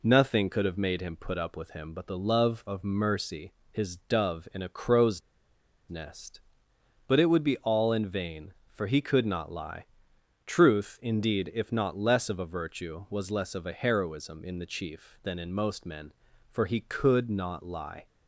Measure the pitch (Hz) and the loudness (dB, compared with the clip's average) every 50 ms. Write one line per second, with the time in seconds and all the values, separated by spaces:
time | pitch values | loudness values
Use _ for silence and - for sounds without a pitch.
0 | - 113 123 135 135 - - 110 101 92 - 113 98 95 87 101 98 92 92 87 | 6 8 6 6 6 6 2 2 2 2 0 0 0 0 0 0 0 0 0 -2
1 | 92 90 85 - - - 92 87 85 85 - 80 80 - - 87 78 80 80 90 | -4 -6 -8 -8 -6 -4 -4 -4 -4 -6 -6 -10 -12 -10 -10 -12 -10 -10 -10 -12
2 | 90 - 95 90 95 107 113 117 117 117 117 113 - 101 101 92 92 101 98 101 | -10 -8 -6 -4 0 2 4 4 4 2 2 -2 -8 -8 -8 -4 -2 -2 0 0
3 | 107 107 104 95 - - 90 76 82 98 _ _ _ _ - 110 107 90 87 87 | 2 2 0 0 -2 -6 -8 -10 -10 -14 _ _ _ _ -4 -4 -4 -4 -6 -12
4 | _ _ 117 110 104 92 85 82 82 - - 95 92 90 _ - - - 120 120 | _ _ 2 2 2 2 -2 -6 -10 -10 -8 -8 -8 -6 _ -8 2 4 6 6
5 | 120 113 98 82 _ _ _ _ _ _ _ _ _ _ _ _ _ - 87 82 | 6 4 4 -2 _ _ _ _ _ _ _ _ _ _ _ _ _ -12 -10 -10
6 | 78 76 - - - - - - _ _ _ _ _ _ _ _ _ _ _ _ | -10 -12 -14 -18 -18 -18 -20 -20 _ _ _ _ _ _ _ _ _ _ _ _
7 | _ - 135 139 170 165 170 165 147 147 127 - - 113 110 110 113 113 113 113 | _ 2 4 4 6 6 4 4 4 2 0 2 0 2 4 4 4 4 2 2
8 | 107 95 90 98 90 85 80 78 78 98 - _ _ _ _ - 107 101 127 143 | 0 -2 -2 -4 -4 -4 -8 -12 -14 -16 -20 _ _ _ _ -6 -2 2 2 0
9 | 139 - - 131 113 107 95 82 78 78 85 82 76 78 82 85 - _ _ _ | 2 4 2 2 2 2 -2 -2 -4 -6 -8 -8 -8 -8 -10 -14 -16 _ _ _
10 | _ _ _ _ _ _ _ _ _ - - - 175 143 107 104 101 - - - | _ _ _ _ _ _ _ _ _ -4 6 8 8 8 8 4 0 -4 -14 -8
11 | - 120 113 107 104 113 107 98 92 87 - 113 107 - 117 110 104 92 - 98 | -4 0 0 2 2 2 0 0 -2 -2 -4 -6 -4 -2 0 -2 -2 -2 -2 -2
12 | 104 113 123 120 - - 101 90 92 80 87 87 82 80 - - 90 82 78 85 | 2 2 2 2 2 -2 -4 -4 -6 -6 -4 -6 -6 -6 -8 -10 -10 -10 -10 -12
13 | 98 _ 98 104 95 92 104 101 92 - - 95 82 90 - - - 123 117 104 | -10 _ -6 -6 -4 -2 -2 -2 -2 -4 -6 -8 -8 -8 -8 -2 0 2 2 2
14 | 92 82 78 78 - - 80 80 85 92 90 87 87 - - - 101 80 76 - | 0 -2 -6 -10 -12 -12 -14 -12 -10 -8 -8 -8 -8 -8 -8 -8 -8 -8 -8 -12
15 | - - - - - 98 90 85 85 87 92 104 107 107 98 - - 90 80 76 | -18 -20 -20 -12 -10 -8 -8 -6 -8 -6 -4 -2 -2 -2 -4 -6 -10 -10 -12 -12
16 | 76 73 - _ _ _ _ _ _ _ - - 110 - 123 110 - _ - - | -14 -16 -20 _ _ _ _ _ _ _ -2 -2 0 0 0 -4 -4 _ -6 2
17 | - 139 127 123 123 117 104 98 92 90 87 - - 87 87 82 76 73 - - | 4 4 4 4 2 0 -2 -2 -2 -4 -6 -8 -10 -10 -10 -8 -8 -10 -12 -14
18 | - _ _ _ _ | -18 _ _ _ _